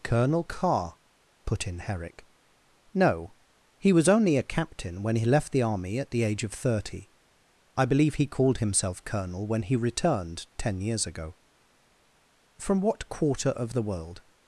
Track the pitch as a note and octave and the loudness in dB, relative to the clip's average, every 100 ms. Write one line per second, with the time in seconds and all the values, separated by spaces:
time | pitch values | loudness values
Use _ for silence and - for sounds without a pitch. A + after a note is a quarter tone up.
0 | - A#2 B2+ E3 E3 - F#3 A#2+ F2 - | 0 2 4 2 -2 -2 0 2 -2 -10
1 | _ _ _ _ - A2 - F2 - F#2 | _ _ _ _ -6 -4 -4 -6 -6 -6
2 | E2+ - - _ _ _ _ _ _ F#3+ | -6 -14 -20 _ _ _ _ _ _ 2
3 | F3 E2+ E2+ - _ _ _ _ G3 E3+ | 4 2 -6 -16 _ _ _ _ 4 6
4 | D#3 G#3+ G3+ C#3 - - D#3+ - F2+ F2 | 6 6 4 2 0 -2 -4 -8 -10 -6
5 | A2 A2+ A2+ C#3+ - C3+ A2+ G#2 F#2 A2+ | -2 0 4 2 2 0 0 -2 -4 -6
6 | C#3 A#2+ A2+ G#2+ G#2 - C3 A2 - F2+ | -4 -2 0 -2 -6 -2 0 0 -4 -12
7 | F#2+ _ _ _ _ _ _ - B2+ C3+ | -16 _ _ _ _ _ _ -2 2 4
8 | D3+ - C#3+ - C3 B2 G#2 F#2+ G2 F2+ | 2 2 -2 2 2 2 0 0 -2 -6
9 | - G#2+ F#2 F2+ G#2 A2 F#2+ B2+ A#2 - | -6 -6 -4 -6 -2 -2 0 0 0 0
10 | F3 A#2+ E2+ E2+ - - A2+ F#2+ G2+ A2+ | 0 0 -4 -12 -12 -6 -4 -2 -4 -4
11 | - D#2 D#2+ - _ _ _ _ _ _ | -4 -8 -12 -14 _ _ _ _ _ _
12 | _ _ _ _ _ _ - G3 G3+ - | _ _ _ _ _ _ 0 2 2 -2
13 | - - D3+ C3 C#3 - A#2 A#2+ G#2 F2+ | -8 -2 -2 0 -2 -2 -4 -4 -4 -6
14 | E2 F2 _ _ | -8 -16 _ _